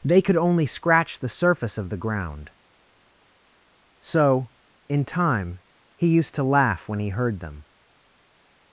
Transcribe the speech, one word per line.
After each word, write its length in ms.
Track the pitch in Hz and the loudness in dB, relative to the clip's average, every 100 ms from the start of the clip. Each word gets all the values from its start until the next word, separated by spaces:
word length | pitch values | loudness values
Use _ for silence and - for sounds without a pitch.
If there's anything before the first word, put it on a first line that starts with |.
They 180 | 139 180 | 4 4
could 160 | 185 175 | 4 2
only 280 | 175 175 | 2 2
scratch 540 | 147 - 170 165 165 - | 0 -2 2 2 2 -6
the 100 | 127 | -8
surface 480 | - 175 170 117 - | 0 0 2 -4 -6
of 120 | 92 | -6
the 80 | 92 | -6
ground. 540 | 110 107 85 73 76 _ _ _ _ _ _ _ _ _ _ _ _ _ _ _ | -4 -4 -6 -10 -16 _ _ _ _ _ _ _ _ _ _ _ _ _ _ _
So, 500 | - 160 143 131 127 _ _ _ - | -4 2 4 2 -2 _ _ _ -4
in 160 | 143 | -2
time, 540 | 135 175 175 117 87 90 _ _ _ | -2 0 0 0 -4 -10 _ _ _
he 200 | _ 170 | _ 2
used 180 | 165 156 | 2 2
to 80 | - | -2
laugh 460 | 131 139 127 90 - | 2 2 2 0 -6
when 100 | 104 | -6
he 100 | 104 | -4
heard 300 | 95 123 95 | -2 -2 -4
them. 260 | 82 73 - _ _ _ _ _ _ _ _ _ _ | -10 -14 -20 _ _ _ _ _ _ _ _ _ _